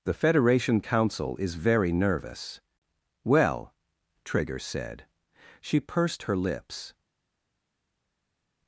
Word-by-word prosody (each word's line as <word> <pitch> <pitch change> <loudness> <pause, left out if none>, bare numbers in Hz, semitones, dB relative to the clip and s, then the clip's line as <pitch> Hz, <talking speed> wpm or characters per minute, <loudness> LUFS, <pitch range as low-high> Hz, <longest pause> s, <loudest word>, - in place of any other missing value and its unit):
The - - -2
Federation 125 -7 +4
Council 110 0 -1
is 95 -3 -5
very 100 +1 +2
nervous!" 90 -2 -3 0.6
"Well..." - - +2 0.5
Trigger 65 - -3
said. - - -8 0.6
She 150 - 0
pursed 170 +4 -2
her 100 -4 -2
lips. 90 0 -6
110 Hz, 90 wpm, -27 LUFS, 90-125 Hz, 0.6 s, Federation